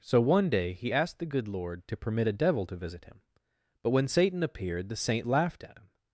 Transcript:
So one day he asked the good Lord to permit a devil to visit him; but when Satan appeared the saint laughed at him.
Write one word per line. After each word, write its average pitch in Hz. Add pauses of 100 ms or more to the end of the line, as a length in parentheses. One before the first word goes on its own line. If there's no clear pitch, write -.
So -
one 175
day 92
he 120
asked 147
the 175
good 135
Lord 90
to 110
permit 113
a 107
devil 123
to -
visit 87
him; - (580)
but 117
when 135
Satan 180
appeared 92
the 110
saint 117
laughed 147
at -
him. 98 (240)